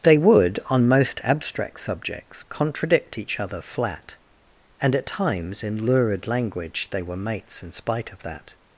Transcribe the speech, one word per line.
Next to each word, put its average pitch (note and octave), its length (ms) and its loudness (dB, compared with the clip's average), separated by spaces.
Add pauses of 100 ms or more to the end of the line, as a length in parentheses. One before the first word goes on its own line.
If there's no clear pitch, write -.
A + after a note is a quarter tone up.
They D#3 140 10
would, D3 500 6
on B2+ 200 4
most C3 360 4
abstract - 560 -2
subjects, - 640 -8
contradict - 760 -2
each - 200 -8
other F#2+ 220 -6
flat - 540 -6 (640)
And C#3 140 2
at C3 140 -2
times G2 540 -2
in A2 240 -4
lurid A#2 400 2
language G2+ 680 -4
they G2 120 -4
were F2 140 -6
mates G2+ 480 -8
in E2+ 80 -12
spite A#2 400 -6
of F#2 100 -20
that. D#2+ 320 -12 (220)